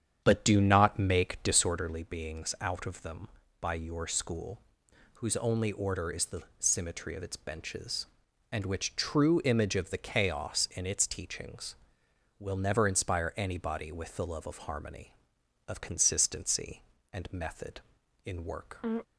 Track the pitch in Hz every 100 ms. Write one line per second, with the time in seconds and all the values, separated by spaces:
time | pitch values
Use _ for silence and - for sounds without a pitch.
0 | _ _ - 101 - 101 98 101 104 -
1 | 95 92 90 - 98 - 95 85 85 82
2 | 82 85 80 80 80 - 95 90 - -
3 | 82 82 95 - _ _ 85 85 80 82
4 | 82 - - 82 80 - _ _ _ _
5 | - - 113 - 120 113 110 98 98 92
6 | 85 87 - 87 - _ - - 85 -
7 | - 82 92 - - 82 - - - -
8 | - _ _ _ _ 113 98 95 - -
9 | - 151 147 170 139 117 104 98 90 92
10 | - 113 98 73 - - - - 92 101
11 | - - 90 - - - - - - _
12 | _ _ _ _ 98 95 98 104 104 92
13 | - 87 82 - 95 87 82 78 78 78
14 | 80 - 85 80 - - - 73 76 -
15 | - _ _ _ _ _ - 104 - 87
16 | - 82 - 80 - - - - - _
17 | _ 98 87 92 80 - - - _ _
18 | _ _ - 87 82 80 - - 233 226
19 | -